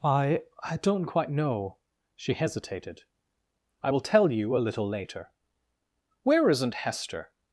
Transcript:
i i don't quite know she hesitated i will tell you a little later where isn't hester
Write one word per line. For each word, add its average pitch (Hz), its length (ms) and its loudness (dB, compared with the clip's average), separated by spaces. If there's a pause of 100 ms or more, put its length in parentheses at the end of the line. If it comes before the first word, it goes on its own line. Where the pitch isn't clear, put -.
i 139 400 2 (200)
i 165 140 -6
don't 196 280 2
quite 156 240 0
know 135 480 -2 (380)
she - 180 -4
hesitated 95 680 -4 (800)
i 139 80 0
will 135 120 2
tell 208 320 4
you 110 240 0
a - 20 4
little 110 300 0
later 98 420 -8 (920)
where 294 280 4
isn't 127 240 2
hester - 600 -8 (200)